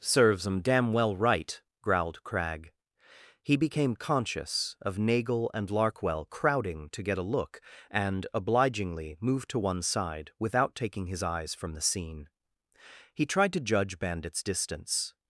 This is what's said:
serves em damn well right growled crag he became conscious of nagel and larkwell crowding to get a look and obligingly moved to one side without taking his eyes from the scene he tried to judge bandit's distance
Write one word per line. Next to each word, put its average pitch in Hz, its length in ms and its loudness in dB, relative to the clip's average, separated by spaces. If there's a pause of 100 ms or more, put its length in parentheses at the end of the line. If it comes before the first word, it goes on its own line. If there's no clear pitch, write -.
serves 107 440 6
em 95 140 0
damn 123 320 2
well 110 220 2
right 95 460 0 (220)
growled 85 400 0
crag 80 500 -4 (680)
he - 160 4
became 143 400 2
conscious - 840 -2
of 98 160 -4
nagel 117 560 2
and 104 160 -2
larkwell 101 560 0
crowding 98 640 -2
to - 140 -10
get 92 160 0
a 90 100 -4
look 120 320 -2 (280)
and 98 440 -2
obligingly 101 840 0
moved 127 300 -2
to 123 100 -2
one 95 240 0
side 80 560 -4
without 120 380 0
taking 101 320 -6
his 92 160 -4
eyes 82 320 -4
from 85 180 -8
the 76 120 -6
scene 80 440 -4 (840)
he 151 140 -2
tried 190 280 2
to 185 60 0
judge 101 380 0
bandit's 82 460 -4
distance - 720 -4 (160)